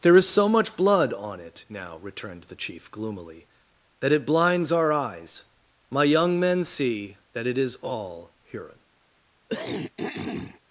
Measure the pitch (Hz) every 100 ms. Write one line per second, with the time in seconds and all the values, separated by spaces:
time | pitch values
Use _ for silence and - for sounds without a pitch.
0 | 170 180 185 - 208 226 - - 190 196
1 | 131 101 104 95 85 - - 104 90 80
2 | 98 - 107 87 85 90 - 85 - 107
3 | 110 98 85 80 _ _ _ _ _ _
4 | 139 147 127 160 175 180 160 165 160 151
5 | 123 87 82 - - _ _ _ _ 131
6 | 147 156 175 175 180 180 170 - 131 107
7 | 101 101 _ 120 120 127 131 - 135 123
8 | 95 85 85 _ _ 110 76 - _ _
9 | _ _ _ _ _ - - - 156 -
10 | - - - - - - _